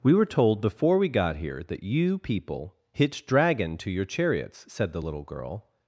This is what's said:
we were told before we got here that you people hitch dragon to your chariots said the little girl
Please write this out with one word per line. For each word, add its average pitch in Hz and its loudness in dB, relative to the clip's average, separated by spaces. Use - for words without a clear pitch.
we 135 8
were 208 6
told 110 4
before 151 2
we 196 2
got 90 0
here 73 -8
that - -8
you 165 0
people 82 -6
hitch 143 -2
dragon 127 2
to 98 -8
your 95 -2
chariots 107 -4
said 87 -4
the 85 -4
little 76 -6
girl 71 -10